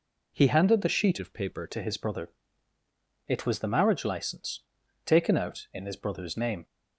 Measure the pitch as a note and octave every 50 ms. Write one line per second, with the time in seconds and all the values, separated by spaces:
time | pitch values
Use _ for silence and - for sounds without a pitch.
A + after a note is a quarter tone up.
0 | _ _ _ _ _ _ _ - C#3+ B2+ - D#3 F3+ F#3+ A3+ G3+ - - - -
1 | - G3+ F3+ - F#2 - _ - G2+ F#2 - F#2 E2+ - - A2+ F#2+ G#2+ G2 -
2 | - A2 F#2+ F#2 E2+ - _ _ _ _ _ _ _ _ _ _ _ _ _ _
3 | _ _ _ _ _ - C3 - - B2 A2 - - G2+ A2 C#3 F#3+ A3 F#3 -
4 | - G#2+ F#2 E2+ - - - - - - - - _ _ _ _ _ _ _ _
5 | _ - D#3 E3+ E3+ - F#3 A#2 F2+ F2+ - - - _ - F#2+ G2 G2+ F#2+ -
6 | - G#2 G2 - F2+ F2 - A2+ A#2 A#2+ G#2+ F2 E2 _ _ _ _ _ _